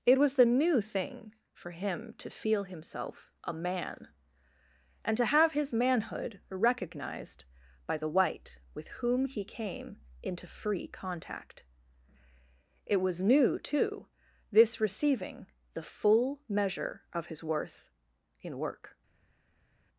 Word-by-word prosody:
It 255 +2 +8
was 280 -1 +5
the 255 -3 +8
new 265 +3 +4
thing 215 +2 -5 0.2
for 175 - -11
him 180 +1 -4
to - - -9
feel 215 -2 0
himself 175 -4 -8
a - - -3
man 180 +3 -4 1.0
and 220 0 +1
to 240 - +4
have 315 +5 +6
his 290 -3 0
manhood 230 -4 0
recognized 230 - -1 0.4
by - - 0
the 155 0 -3
white 170 - 0 0.2
with - - -9
whom 250 +2 0
he 215 -7 -5
came 210 -2 -8 0.2
into 180 0 -5
free 205 +1 -4
contact. 180 -3 -9 1.2
It 205 - +2
was 185 -1 0
new, 250 +6 +5
too, 295 - -1 0.4
this 225 +1 +7
receiving 220 +1 +1 0.3
the - - -5
full 245 +7 +2
measure 200 -2 -1
of 170 -1 -4
his 160 -2 -5
worth 160 -1 -4 0.5
in - - -8
work. - - -7
215 Hz, 125 wpm, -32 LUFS, 185-250 Hz, 1.2 s, It